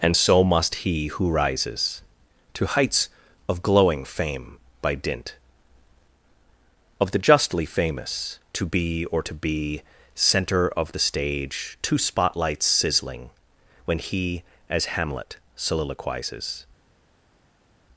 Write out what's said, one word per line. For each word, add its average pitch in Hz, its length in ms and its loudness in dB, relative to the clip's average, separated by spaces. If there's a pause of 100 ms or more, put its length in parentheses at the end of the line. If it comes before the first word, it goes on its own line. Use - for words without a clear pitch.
And 85 160 4
so 92 280 6
must 85 320 4
he 78 320 -2
who 87 220 -2
rises 69 720 -2 (540)
To - 100 0
heights - 440 0 (400)
of 90 120 -2
glowing 92 440 6
fame 69 500 -6 (260)
by 73 140 0
dint 71 400 -6 (1700)
Of 95 100 2
the 104 80 0
justly 101 460 6
famous - 760 -4 (140)
to - 120 -4
be 82 420 0
or 82 160 -2
to - 140 -10
be, 78 480 -4 (320)
center 92 560 2
of 82 220 -4
the 78 60 -6
stage, 71 840 -4
two - 180 0
spotlights 82 680 0
sizzling, 65 640 -2 (540)
when 82 140 0
he 90 440 -4 (260)
as - 180 0
Hamlet 73 520 -6 (180)
soliloquizes. 67 1080 -6 (1300)